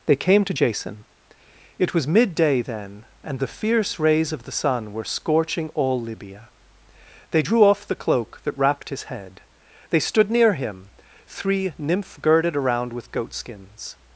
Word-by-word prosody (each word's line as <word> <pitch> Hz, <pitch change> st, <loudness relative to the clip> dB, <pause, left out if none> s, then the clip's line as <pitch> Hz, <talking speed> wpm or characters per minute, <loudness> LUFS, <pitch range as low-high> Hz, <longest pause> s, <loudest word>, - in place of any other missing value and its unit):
They 145 Hz, -, +5 dB
came 195 Hz, +8 st, +4 dB
to 190 Hz, -, -3 dB
Jason. 105 Hz, -, -2 dB, 0.7 s
It 185 Hz, -, 0 dB
was 165 Hz, -6 st, 0 dB
midday 165 Hz, -, +3 dB
then, 105 Hz, -3 st, -10 dB, 0.2 s
and 140 Hz, -4 st, -7 dB
the 135 Hz, -, -1 dB
fierce 215 Hz, -, -1 dB
rays 155 Hz, 0 st, +2 dB
of 155 Hz, -, -7 dB
the -, -, -13 dB
sun 125 Hz, -7 st, -1 dB
were 110 Hz, +1 st, -7 dB
scorching 160 Hz, 0 st, -1 dB
all 130 Hz, -2 st, 0 dB
Libya. 110 Hz, -1 st, -12 dB, 0.8 s
They 160 Hz, -, +3 dB
drew 215 Hz, +8 st, +5 dB
off 205 Hz, +1 st, +4 dB
the -, -, -2 dB
cloak 120 Hz, -3 st, -2 dB
that 150 Hz, -2 st, -4 dB
wrapped 140 Hz, +1 st, +1 dB
his 135 Hz, -, -7 dB
head; 95 Hz, -7 st, -12 dB, 0.5 s
they 165 Hz, -, +4 dB
stood 215 Hz, +6 st, +2 dB
near 230 Hz, -2 st, +5 dB
him, 100 Hz, -, -7 dB, 0.4 s
three 195 Hz, -2 st, -2 dB
nymph 175 Hz, +6 st, -3 dB
girded 160 Hz, +1 st, +3 dB
around 125 Hz, -3 st, -1 dB
with 120 Hz, -1 st, -10 dB
goatskins. 105 Hz, -3 st, -8 dB
145 Hz, 160 wpm, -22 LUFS, 115-175 Hz, 0.8 s, They